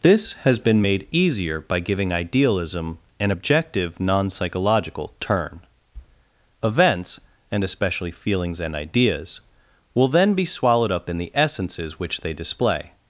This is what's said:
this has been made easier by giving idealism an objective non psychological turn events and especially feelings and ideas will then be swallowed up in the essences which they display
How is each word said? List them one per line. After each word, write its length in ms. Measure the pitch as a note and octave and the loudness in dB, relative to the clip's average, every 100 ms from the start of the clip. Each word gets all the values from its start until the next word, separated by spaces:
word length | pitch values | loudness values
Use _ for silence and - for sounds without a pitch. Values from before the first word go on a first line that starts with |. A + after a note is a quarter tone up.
this 320 | D#3+ G#3+ - - | 6 4 2 0
has 140 | C3+ A2+ | 2 2
been 240 | A2+ A2 | 4 4
made 280 | G2+ G2 - | 4 0 0
easier 480 | E3 F3+ A2+ E2 D#2 | 0 2 0 -2 -4
by 200 | - F2+ | -2 -2
giving 340 | F2 G2 F#2+ | 0 -2 0
idealism 840 | F2 F2 B2+ C3+ F#2+ E2+ F2+ E2 D#2+ _ _ | -2 0 2 2 2 -2 -4 -6 -8 _ _
an 120 | G2+ | -2
objective 720 | F2+ - D3+ D#3+ G2 F2 - | 0 2 0 0 -4 -4 -2
non 300 | F#2 G2 G2 | 0 0 0
psychological 880 | - F2+ F#2 G2 A2 D#2+ - D2+ _ | -4 -4 -2 2 0 0 -10 -10 _
turn 420 | - G2 D2+ E2 _ _ _ - - _ _ _ _ _ | -4 -2 -2 -12 _ _ _ -20 -20 _ _ _ _ _
events 560 | A2+ A2 F3+ F2+ F2+ - _ _ _ | -2 2 2 2 -6 -12 _ _ _
and 140 | G2+ | -4
especially 480 | F#2+ - F#2+ - F2+ | -4 -2 -4 -2 -8
feelings 480 | - - F#2+ F2 E2 | -6 -2 -2 -2 -4
and 160 | D#2+ | -6
ideas 680 | D2+ D2+ A#2+ A#2+ D2+ - - _ _ _ _ _ | -6 -2 2 2 0 -6 -14 _ _ _ _ _
will 120 | B2 C3 | 0 2
then 280 | D#3 G3+ | 4 4
be 100 | F#3+ | 2
swallowed 460 | F3+ - B2+ A#2 A2+ | -2 0 2 2 2
up 180 | F2 - | -2 -4
in 80 | E2+ | -6
the 140 | F2 | -2
essences 680 | - D3+ - F2+ - D#2+ D#2 | 0 0 -2 -6 -4 -8 -6
which 220 | F2 - | -8 -6
they 140 | E2 | -6
display 580 | D#2 E2 - A#2 D#2 D2+ _ | -6 -8 0 0 0 -6 _